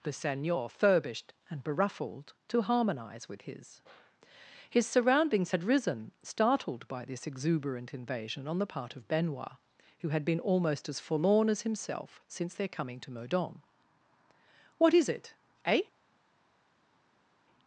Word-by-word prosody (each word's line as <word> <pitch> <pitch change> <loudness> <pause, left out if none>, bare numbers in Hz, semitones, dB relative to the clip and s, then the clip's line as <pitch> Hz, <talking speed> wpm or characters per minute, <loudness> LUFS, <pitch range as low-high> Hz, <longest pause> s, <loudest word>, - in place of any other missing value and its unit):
The 150 - -4
Seigneur 145 0 -2
furbished 175 - +2 0.2
and 150 -7 -8
beruffled 155 -3 -2 0.2
to 235 +1 +2
harmonize 240 -2 -1
with - - -12
his - - -14 0.9
his 240 -1 +3
surroundings 250 - +4
had 185 -2 0
risen, 235 - +1
startled 220 - +1
by 125 -2 -7
this 125 0 -9
exuberant 140 -4 -2
invasion 125 +1 -6
on 165 +4 -2
the 205 - 0
part 135 -8 -8
of 125 -6 -16
Benoit, 155 -2 -2 0.5
who 170 - -3
had 155 0 0
been 165 +2 +1
almost 170 -5 +1
as 145 -4 -5
forlorn 190 +9 +4
as 215 +1 0
himself 220 -2 -5
since 175 0 -6
their 200 - -3
coming 145 -9 -7
to 120 - -13
Meudon. 125 +9 -4 1.1
"What 330 0 +7
is 345 -4 +7
it? - - -5 0.3
Eh?" - - +5
165 Hz, 135 wpm, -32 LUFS, 135-210 Hz, 1.1 s, What